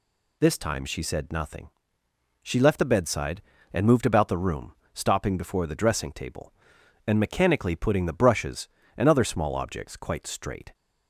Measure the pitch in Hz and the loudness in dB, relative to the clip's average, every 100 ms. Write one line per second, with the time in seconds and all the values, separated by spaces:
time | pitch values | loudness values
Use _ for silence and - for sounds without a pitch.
0 | _ _ _ _ 160 - 80 69 67 - | _ _ _ _ 2 2 -6 -6 -6 -6
1 | 80 82 71 80 76 - - _ _ _ | -4 -4 -4 -6 -6 -10 -18 _ _ _
2 | _ _ _ _ - 123 135 - 143 110 | _ _ _ _ -4 4 4 4 2 2
3 | 82 - 73 87 _ _ _ - 107 123 | 0 -4 -4 -6 _ _ _ 0 4 4
4 | 123 107 104 90 92 73 62 _ _ - | 6 4 2 0 -2 -4 -8 _ _ -4
5 | - 98 104 92 95 92 80 73 113 107 | 0 0 0 -4 -4 -4 -4 0 0 0
6 | 71 - 65 - - _ _ _ _ _ | -6 -10 -14 -14 -20 _ _ _ _ _
7 | - 107 104 - 185 147 92 82 - 98 | 0 2 0 2 2 2 -2 -2 0 0
8 | 87 76 123 107 71 60 - _ _ - | -2 4 4 4 -4 -10 -16 _ _ 0
9 | 131 143 107 - 76 65 65 - 52 - | 4 4 2 -2 -4 -4 -6 -10 -12 -12
10 | - 78 - - - 50 - _ _ _ | -8 -8 -8 -12 -12 -12 -16 _ _ _